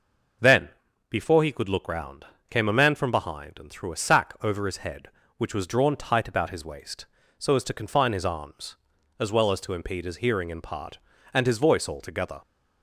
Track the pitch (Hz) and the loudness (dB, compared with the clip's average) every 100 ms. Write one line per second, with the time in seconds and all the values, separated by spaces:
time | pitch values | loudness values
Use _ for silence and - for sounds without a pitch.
0 | _ _ _ _ 120 117 71 _ _ _ | _ _ _ _ 6 6 4 _ _ _
1 | _ 107 - 160 156 127 104 95 - 85 | _ -6 4 4 4 -2 -2 -2 -2 -6
2 | 69 69 - _ _ 120 107 113 147 143 | -8 -16 -20 _ _ 0 2 4 4 4
3 | 131 110 - 76 73 - 76 - 95 80 | -2 -2 -4 -12 -14 -18 -20 -10 -10 -6
4 | - 165 - - 107 101 101 - 90 69 | 2 2 2 -6 -4 -2 -4 -6 -10 -10
5 | - _ _ _ - 107 90 117 143 143 | -18 _ _ _ -4 -4 -2 2 2 0
6 | - 117 - 95 85 90 78 71 - - | 0 0 0 -4 -4 -8 -12 -16 -14 -16
7 | - _ _ _ - 135 - - 107 147 | -18 _ _ _ 0 0 0 -8 -2 0
8 | 127 98 87 80 73 - - - _ _ | 0 0 -2 -4 -10 -14 -16 -16 _ _
9 | _ _ 107 113 107 95 - 90 - 92 | _ _ 0 2 2 0 -2 -8 -6 -6
10 | 87 85 120 104 85 82 - 76 78 - | -6 -2 -2 -2 -4 -8 -10 -10 -10 -16
11 | _ _ - 131 127 110 156 120 - 71 | _ _ -2 0 2 4 6 4 2 -8
12 | - 85 90 71 _ _ _ _ | -8 -6 -6 -8 _ _ _ _